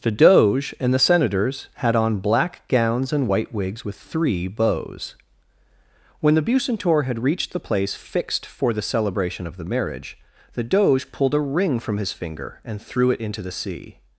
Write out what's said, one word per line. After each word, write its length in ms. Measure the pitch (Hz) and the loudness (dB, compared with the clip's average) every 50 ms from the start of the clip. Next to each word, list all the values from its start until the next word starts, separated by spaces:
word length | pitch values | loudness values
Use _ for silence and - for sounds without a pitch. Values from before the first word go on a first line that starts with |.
The 100 | - 120 | 0 -2
Doge 600 | 104 - 151 175 196 165 117 101 107 135 135 - - _ | 2 6 6 8 8 8 6 4 2 0 -4 -6 -8 _
and 140 | 135 123 127 | 0 0 2
the 60 | 131 | 2
senators 680 | - - 175 175 143 104 101 95 101 127 135 - - - _ | 4 4 4 4 2 2 0 0 -2 -2 -4 -8 -16 -18 _
had 200 | - - 120 117 | -2 0 2 2
on 220 | 113 110 113 110 | 2 2 2 0
black 500 | 98 95 104 110 127 156 175 - - _ | -2 0 0 2 2 0 -2 -6 -16 _
gowns 460 | _ 131 120 117 113 117 123 135 131 156 | _ 2 2 2 2 0 -2 -2 -2 -2
and 160 | 147 135 | -2 0
white 260 | 104 98 104 - - | 0 0 0 -2 -2
wigs 320 | 131 104 95 95 107 113 - | -4 -4 -4 -4 -6 -6 -8
with 120 | 101 98 | -10 -10
three 500 | - - - - 160 165 139 98 87 90 | -10 -14 -6 -4 -2 0 0 0 0 -2
bows. 680 | 95 104 - 113 110 90 73 - 50 - - - - - _ _ _ _ _ _ _ _ _ _ _ _ _ _ _ _ _ _ _ _ _ | -4 -2 0 0 0 0 0 -4 -8 -12 -12 -14 -14 -16 _ _ _ _ _ _ _ _ _ _ _ _ _ _ _ _ _ _ _ _ _
When 140 | - 151 156 | 2 4 4
the 80 | 160 | 4
Bucentaur 640 | 151 214 247 262 - - 233 202 - 175 160 151 139 | 2 2 0 0 0 0 -4 -2 2 2 2 2 2
had 180 | 127 120 117 | 0 -2 0
reached 300 | 117 135 175 180 - - | 0 0 0 0 -6 -6
the 80 | - 180 | -6 -8
place 340 | - - 110 98 98 98 | -4 0 0 0 0 -2
fixed 520 | - - - - - 180 - - - - - | -4 -10 -14 -4 -4 -4 -2 -2 -6 -8 -8
for 280 | - - - 139 120 | -10 -6 -2 -2 0
the 100 | 113 107 | 0 -2
celebration 640 | - - - 117 110 101 87 104 92 90 - - 90 | -4 -2 -2 0 0 0 0 0 -2 -2 -2 -6 -8
of 100 | 80 82 | -8 -8
the 80 | 95 85 | -8 -6
marriage, 540 | 87 113 131 104 80 67 65 71 - - - - _ _ _ _ _ _ | -4 -2 -2 -2 -4 -6 -8 -12 -14 -18 -20 -20 _ _ _ _ _ _
the 100 | 123 117 | -6 -2
Doge 480 | 120 180 202 208 165 135 131 - - | 0 2 4 4 4 4 2 0 -6
pulled 200 | - - 139 135 | -2 0 0 2
a 80 | 135 151 | 2 0
ring 380 | 147 139 135 170 202 175 131 113 | 0 0 0 0 0 0 0 -2
from 200 | - - 104 101 | -2 -2 -2 -2
his 120 | 104 - | -2 -4
finger 500 | - - 92 82 80 - 67 60 - - _ | -6 -8 -8 -8 -6 -8 -10 -10 -12 -14 _
and 180 | 120 110 107 | -10 -10 -8
threw 280 | - - - 127 123 127 | -10 -6 0 2 2 2
it 100 | 120 - | 2 0
into 200 | 113 104 104 - | -4 -6 -6 -6
the 120 | 90 92 | -8 -8
sea. 460 | - - - 101 87 76 - - - _ _ _ _ | -8 -6 -6 -6 -8 -8 -10 -14 -18 _ _ _ _